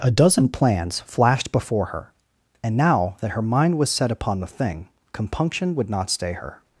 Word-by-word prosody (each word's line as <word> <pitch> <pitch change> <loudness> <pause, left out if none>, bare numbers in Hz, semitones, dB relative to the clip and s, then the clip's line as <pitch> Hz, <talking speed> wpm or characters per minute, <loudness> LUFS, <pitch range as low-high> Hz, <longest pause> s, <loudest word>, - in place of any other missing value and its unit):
A 130 - +4
dozen 130 +2 +6
plans 95 - 0
flashed 125 +1 +2
before - - -1
her, - - -10 0.5
and 115 -1 -2
now 120 - +2
that 110 - -4
her 115 - -3
mind 145 +9 +2
was 145 -4 +2
set 125 -3 +1
upon 105 -3 -3
the 90 - -7
thing, 90 -4 -6 0.3
compunction 160 - -3
would 120 -6 -3
not 95 0 -3
stay 90 -3 -1
her. 90 - -13
115 Hz, 185 wpm, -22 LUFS, 95-135 Hz, 0.5 s, dozen